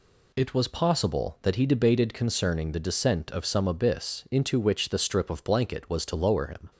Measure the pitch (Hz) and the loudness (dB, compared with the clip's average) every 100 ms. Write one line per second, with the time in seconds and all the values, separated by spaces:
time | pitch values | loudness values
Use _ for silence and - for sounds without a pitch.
0 | _ _ _ - 131 131 123 - 170 165 | _ _ _ -2 0 0 -2 0 0 2
1 | 92 73 52 - 98 98 139 131 117 120 | 0 -2 -4 -2 -2 0 2 4 4 4
2 | 113 - 120 - 95 82 80 82 87 - | 0 0 -2 0 0 0 -2 -4 -2 0
3 | 135 90 - 87 - 104 95 85 120 - | 0 0 -2 -6 -2 0 0 2 0 0
4 | - - - 131 135 131 104 95 - 98 | -6 -10 -2 -2 0 2 2 0 -2 -2
5 | - 98 - 82 - 113 120 80 - 82 | 0 0 -2 -6 0 0 0 -6 -4 -4
6 | - 85 92 95 71 78 - | -4 0 2 2 -2 -10 -16